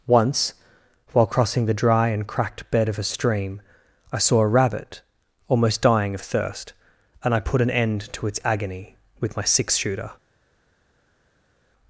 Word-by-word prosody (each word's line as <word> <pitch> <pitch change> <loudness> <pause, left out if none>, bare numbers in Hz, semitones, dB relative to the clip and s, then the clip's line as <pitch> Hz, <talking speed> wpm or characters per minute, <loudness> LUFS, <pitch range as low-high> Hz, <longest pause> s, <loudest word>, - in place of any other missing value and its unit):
Once, 120 +3 +3 0.6
while 115 -3 +5
crossing 120 -1 0
the 110 - +2
dry 115 +1 +3
and 105 -1 -3
cracked 105 0 -5
bed 110 -2 +2
of 105 - -5
a 105 - -4
stream, 100 -2 -2 0.5
I - - -4
saw 115 - +5
a 110 - +4
rabbit, 125 -1 +1 0.5
almost 115 -2 +2
dying 110 -6 +3
of 95 - -9
thirst, - - -5 0.5
and 125 -2 +2
I - - +2
put 125 +5 -1
an 120 - +2
end 110 -4 -1
to 110 - -5
its 105 - -4
agony 100 -3 -4 0.2
with - - -5
my - - -3
six - - +4
shooter. - - -4
110 Hz, 155 wpm, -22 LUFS, 105-120 Hz, 0.6 s, while